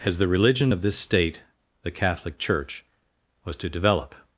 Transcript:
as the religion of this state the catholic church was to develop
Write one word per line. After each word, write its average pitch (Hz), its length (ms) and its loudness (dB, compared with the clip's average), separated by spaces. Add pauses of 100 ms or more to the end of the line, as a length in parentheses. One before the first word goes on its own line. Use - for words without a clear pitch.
as 90 140 0
the 92 100 2
religion 120 460 4
of 92 120 0
this 101 140 0
state 85 440 0 (420)
the 87 80 -6
catholic 87 480 -4
church - 460 -4 (600)
was 85 120 -8
to - 120 -8
develop 87 460 0 (240)